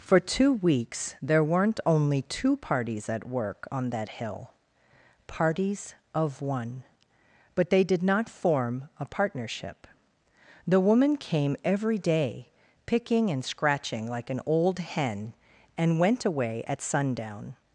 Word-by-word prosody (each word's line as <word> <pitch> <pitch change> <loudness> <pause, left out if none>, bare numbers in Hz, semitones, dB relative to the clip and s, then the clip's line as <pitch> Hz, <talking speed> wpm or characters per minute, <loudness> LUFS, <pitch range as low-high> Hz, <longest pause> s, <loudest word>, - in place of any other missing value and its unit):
For 185 - +6
two 260 +9 +3
weeks 170 - 0
there 155 +3 +4
weren't 185 +8 +2
only 145 -4 +3
two 270 - 0
parties 115 - -3
at 110 -2 -4
work 120 -5 -5
on 130 -2 -3
that 110 -4 -5
hill, - - -9 0.7
parties 190 +5 -1 0.2
of 155 -4 -1
one, 130 -2 -5 0.7
but 180 -3 +2
they 190 -1 +6
did 185 -1 +1
not 195 +4 +2
form 130 -9 -1
a 145 - -5
partnership. 140 - -5 0.8
The 185 +2 +5
woman 250 +9 +5
came 145 - -1
every 215 +5 +1
day, 160 - -1 0.3
picking 230 -2 +1
and 130 -5 -3
scratching 140 -6 -1
like 120 +1 -7
an 130 -1 -3
old 165 +5 +2
hen, 125 - -4 0.4
and 165 0 +2
went 205 +9 +3
away 125 - -1
at 140 - -4
sundown. 120 -3 -3
155 Hz, 135 wpm, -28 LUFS, 125-190 Hz, 0.8 s, For